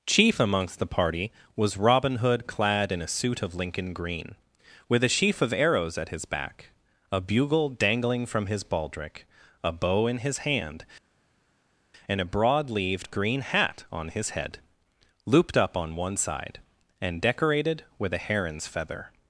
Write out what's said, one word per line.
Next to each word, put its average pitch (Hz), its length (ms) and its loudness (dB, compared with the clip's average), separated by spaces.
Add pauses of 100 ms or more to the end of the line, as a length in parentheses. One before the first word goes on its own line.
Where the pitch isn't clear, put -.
Chief 214 320 6
amongst 98 400 2
the - 80 -2
party 85 440 0 (240)
was 104 220 0
Robin 127 400 4
Hood 120 300 0
clad 104 440 0
in 90 100 -2
a 80 60 -8
suit - 340 -2
of 90 140 -6
Lincoln 90 380 -6
green, 85 420 -8 (520)
with 120 160 4
a 127 60 4
sheaf - 320 2
of 120 120 2
arrows 98 440 2
at 80 120 -4
his 80 160 -8
back, - 460 -8 (400)
a 95 100 2
bugle 143 480 2
dangling 120 560 2
from 107 220 -2
his 101 160 -2
baldric, 78 640 -6 (360)
a 85 100 0
bow 92 340 2
in 123 120 -2
his 135 200 -4
hand, 85 460 -2 (1200)
and 98 120 0
a 90 60 0
broad 123 440 2
leaved 95 400 -2
green 107 300 0
hat - 500 -2
on 82 200 -6
his - 200 -4
head, - 300 -6 (640)
looped 151 320 4
up 104 200 2
on 80 200 -2
one 92 200 -2
side, - 440 -6 (400)
and 87 220 -2
decorated 151 640 0 (140)
with 92 140 -2
a 87 60 -2
heron's 85 480 -2
feather. - 460 -8 (180)